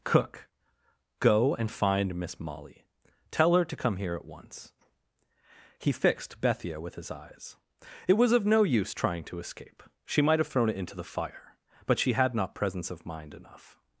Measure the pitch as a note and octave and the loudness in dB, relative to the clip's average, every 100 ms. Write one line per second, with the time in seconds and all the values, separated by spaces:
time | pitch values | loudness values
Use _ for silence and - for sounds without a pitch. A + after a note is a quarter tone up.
0 | - C#3 - - - _ _ _ _ _ | 4 2 2 -14 -20 _ _ _ _ _
1 | _ _ A2+ G#2+ B2+ E3 A2+ - G2 G2 | _ _ 4 4 2 0 -4 0 2 2
2 | G2 F2 F2 - D#2+ D2+ C#2+ - _ _ | 0 -4 -6 -8 -10 -10 -14 -20 _ _
3 | _ _ _ - E3 F3 E3+ C3 A#2+ F#2+ | _ _ _ 2 4 4 0 -2 -2 -2
4 | F#2+ E2+ D#2 D#2 - - - _ _ _ | -4 -6 -8 -16 -16 -18 -20 _ _ _
5 | _ _ _ _ _ - - _ C#3+ - | _ _ _ _ _ -20 -20 _ -2 2
6 | F#3+ - - - B2 A2 F2 D#2 E2+ - | 2 2 -8 -2 0 0 -4 -6 -8 -10
7 | D#2+ D2 D2 - - - _ _ - - | -10 -10 -12 -18 -18 -20 _ _ -20 -8
8 | - G#3 A#3+ A#3 G3+ A3 G3 A#2 F#2 - | 0 4 6 4 4 4 4 2 0 -2
9 | G#2 E2+ D#2 F2 - - - _ - _ | -2 -2 -6 -8 -8 -14 -16 _ -20 _
10 | - - D3 D#3+ D#3 C3 A2+ G2 F2+ F2+ | -2 2 4 2 2 2 0 0 -6 -8
11 | E2+ - D#2+ - - _ _ _ - B2 | -8 -6 -6 -10 -20 _ _ _ -2 0
12 | C3+ A#2 C3 A#2+ F#2+ - G2+ F#2 E2 F2 | 2 2 0 0 -4 -2 -4 -2 -8 -10
13 | F2+ D#2+ D2+ - F#2 - - _ _ _ | -8 -10 -12 -16 -18 -20 -20 _ _ _